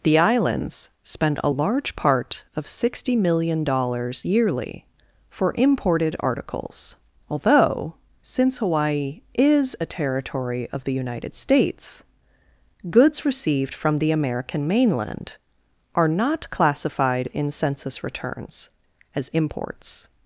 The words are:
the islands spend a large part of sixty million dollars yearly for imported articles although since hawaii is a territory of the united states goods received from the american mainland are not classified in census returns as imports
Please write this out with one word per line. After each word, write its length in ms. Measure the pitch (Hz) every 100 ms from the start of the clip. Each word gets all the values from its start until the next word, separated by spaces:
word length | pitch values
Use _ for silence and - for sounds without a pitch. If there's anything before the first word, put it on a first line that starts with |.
the 140 | 160 156
islands 720 | 180 240 147 - 151 - - _
spend 360 | - - 156 147
a 60 | 147
large 500 | 135 160 262 - -
part 480 | 151 131 127 - _
of 140 | - -
sixty 480 | - 240 - - 240
million 480 | 175 165 165 160
dollars 600 | 147 131 123 123 123 123
yearly 640 | 151 214 220 123 - - _ _ _ _ _
for 280 | - 185 -
imported 580 | 254 175 190 165 160 -
articles 800 | 131 120 - - - - - - _ _ _
although 640 | 151 214 277 160 - 160 - _ _
since 380 | - - 262 254
hawaii 640 | 202 156 151 147 139 156 _
is 420 | - 285 294 277 -
a 60 | 165
territory 840 | - 139 131 131 135 127 123 120
of 140 | 139
the 80 | 139
united 420 | 131 127 120 -
states 680 | - - 277 175 - - - _ _ _ _ _ _ _ _ 175
goods 340 | 220 302 -
received 480 | 294 254 - 139 135
from 240 | - 156 151
the 140 | 156
american 560 | 156 139 123 - 151 147
mainland 720 | 214 254 131 107 - - - _ _ _ _ _
are 140 | - 160
not 400 | 165 247 311 -
classified 800 | - 160 143 151 - 135 127 127
in 180 | 143 147
census 520 | - 147 139 135 -
returns 680 | 127 - 127 - - - - _ _ _ _
as 140 | 143 131
imports 800 | 160 156 - - - - - - _